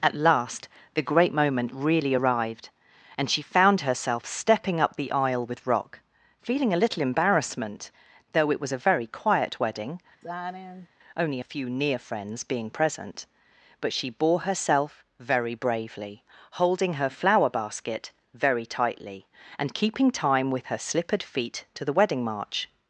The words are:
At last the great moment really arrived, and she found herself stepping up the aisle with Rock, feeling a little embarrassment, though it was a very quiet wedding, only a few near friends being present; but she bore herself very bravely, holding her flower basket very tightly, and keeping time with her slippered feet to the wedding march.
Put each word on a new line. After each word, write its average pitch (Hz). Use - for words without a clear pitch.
At 156
last 147
the 151
great 151
moment 135
really 143
arrived, 120
and 135
she -
found 185
herself 127
stepping -
up -
the 143
aisle 131
with 120
Rock, 117
feeling 247
a 170
little 202
embarrassment, 131
though 156
it -
was 139
a 135
very 131
quiet -
wedding, 117
only 147
a 123
few 135
near 131
friends 107
being 113
present; 107
but 113
she -
bore 160
herself 151
very 120
bravely, 113
holding 180
her 139
flower 185
basket 110
very 120
tightly, 104
and 143
keeping 240
time 135
with 131
her 117
slippered 170
feet -
to 143
the 139
wedding 160
march. 107